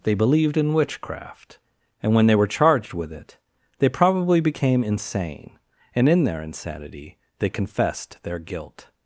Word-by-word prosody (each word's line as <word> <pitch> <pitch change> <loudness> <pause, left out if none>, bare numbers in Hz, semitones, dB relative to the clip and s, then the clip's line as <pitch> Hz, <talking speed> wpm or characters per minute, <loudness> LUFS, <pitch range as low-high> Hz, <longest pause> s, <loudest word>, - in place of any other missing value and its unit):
They 110 - +1
believed 150 +9 +2
in 150 0 +1
witchcraft, 155 -2 -5 0.4
and 110 - +1
when 110 0 +6
they 110 - +6
were 105 0 +3
charged 130 +1 +2
with 85 -3 -7
it, 80 - -17 0.4
they 135 - +4
probably 180 +4 +3
became 135 -6 +1
insane, 105 - -6 0.4
and 125 +2 +4
in 170 +2 +4
their 80 - -2
insanity 75 -2 -11 0.2
they - - 0
confessed - - -4
their 85 0 -7
guilt. 80 - -12
110 Hz, 150 wpm, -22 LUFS, -, 0.4 s, when